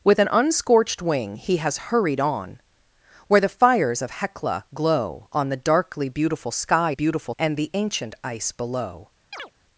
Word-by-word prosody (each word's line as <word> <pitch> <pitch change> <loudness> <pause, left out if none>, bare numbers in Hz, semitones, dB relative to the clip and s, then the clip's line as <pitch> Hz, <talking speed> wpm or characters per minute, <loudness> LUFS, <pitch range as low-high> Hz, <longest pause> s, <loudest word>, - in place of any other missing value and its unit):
With 205 +1 +6
an 205 - +4
unscorched 230 - +4
wing 130 - -2
he 180 - -1
has 150 -3 -4
hurried 160 -13 +2
on, 145 -1 -3 0.7
where 205 0 +7
the 195 - +2
fires 225 - +4
of 125 - -6
Hecla - - -5
glow 160 0 -1
On 145 -2 0
the 135 - -3
darkly 155 0 0
beautiful 150 -2 -3
sky 165 +7 +1
beautiful 150 -4 -2
and 155 -2 -1
the 150 - -3
ancient 200 - -3
ice 115 -4 -4
below. 120 -8 -7
155 Hz, 155 wpm, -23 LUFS, 130-195 Hz, 0.7 s, where